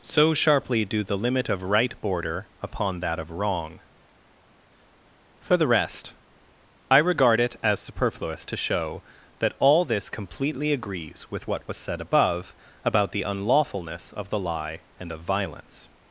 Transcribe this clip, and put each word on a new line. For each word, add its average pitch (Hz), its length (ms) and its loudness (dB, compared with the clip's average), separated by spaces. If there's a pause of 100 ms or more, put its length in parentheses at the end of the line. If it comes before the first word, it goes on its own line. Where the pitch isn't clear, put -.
So 156 300 4
sharply 135 500 2
do 107 200 0
the 101 140 -2
limit 123 300 0
of 95 140 -2
right 104 400 0
border 87 460 -2 (120)
upon 92 420 -4
that 85 180 -4
of 80 100 -8
wrong. 85 520 -4 (1600)
For - 180 2
the 160 100 4
rest, 107 460 0 (760)
I 135 80 8
regard 143 420 6
it 120 220 0
as 104 200 2
superfluous 87 640 -2
to 110 120 -6
show 85 460 -2 (340)
that 110 220 0
all 147 260 6
this 110 240 -2
completely 139 640 -4
agrees 95 580 -6
with 101 180 -6
what 101 200 -4
was - 100 -8
said 85 240 -6
above 92 540 0 (280)
about 107 280 2
the 101 100 -2
unlawfulness 98 920 -2
of 104 180 -8
the 107 80 0
lie 80 420 -4 (180)
and 85 120 -8
of 80 100 -8
violence. 95 680 -4 (220)